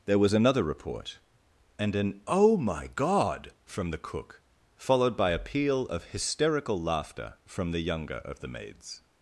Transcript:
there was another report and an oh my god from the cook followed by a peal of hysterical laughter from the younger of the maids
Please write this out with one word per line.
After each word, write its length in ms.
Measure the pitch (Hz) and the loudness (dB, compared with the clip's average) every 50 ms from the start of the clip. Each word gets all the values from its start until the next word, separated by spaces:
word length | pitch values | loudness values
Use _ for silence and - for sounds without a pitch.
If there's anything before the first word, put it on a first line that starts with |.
| _ | _
there 140 | - 101 101 | 2 4 6
was 140 | 101 98 104 | 6 6 6
another 300 | 107 113 131 131 131 90 | 6 4 4 4 2 0
report 560 | 76 71 - - - 60 53 - - - - _ _ _ _ _ _ _ _ _ _ _ | -2 -4 -6 -8 -10 -10 -8 -10 -14 -16 -18 _ _ _ _ _ _ _ _ _ _ _
and 180 | - 107 107 98 | -4 -2 0 0
an 260 | 101 101 101 98 - _ | 0 0 0 -2 -6 _
oh 320 | - 175 190 208 220 226 | -2 4 6 6 6 6
my 320 | 190 127 101 85 73 69 65 - | 4 0 -2 -2 -4 -6 -8 -4
god 560 | - 135 170 196 196 123 92 69 65 - - - _ _ | -2 0 2 2 2 2 0 -2 -4 -8 -16 -20 _ _
from 240 | - - - 92 85 | -10 -8 -6 -4 -4
the 80 | 78 | -4
cook 460 | 76 - - - 78 - - - - _ _ _ _ _ _ _ | -6 -8 -10 -10 -10 -10 -12 -20 -20 _ _ _ _ _ _ _
followed 400 | _ - - 131 127 123 123 107 | _ 0 2 4 4 4 2 2
by 160 | 110 101 90 | 2 2 2
a 80 | 85 82 | 2 0
peal 480 | - - - 143 143 143 135 131 123 | -4 -4 -2 0 2 2 2 0 -2
of 240 | - - 85 - - | -4 -6 -6 -6 -8
hysterical 680 | - 98 - - - - 151 165 156 143 139 - 107 87 | -8 -6 -6 -6 -2 0 0 2 2 0 -2 -2 -2 -2
laughter 540 | 82 82 82 78 65 - - - 57 53 - _ _ | 0 0 -2 -2 -4 -8 -12 -12 -12 -12 -14 _ _
from 260 | - - - 92 85 | -12 -6 -4 -2 -2
the 80 | 85 85 | -2 -2
younger 400 | 82 85 82 80 78 - 64 58 | 0 -2 -2 -2 -4 -8 -8 -8
of 200 | - - 67 - | -8 -10 -12 -10
the 80 | - | -10
maids 540 | 64 60 57 52 101 101 - - - - - _ _ _ _ | -12 -10 -10 -12 -14 -16 -18 -18 -18 -18 -18 _ _ _ _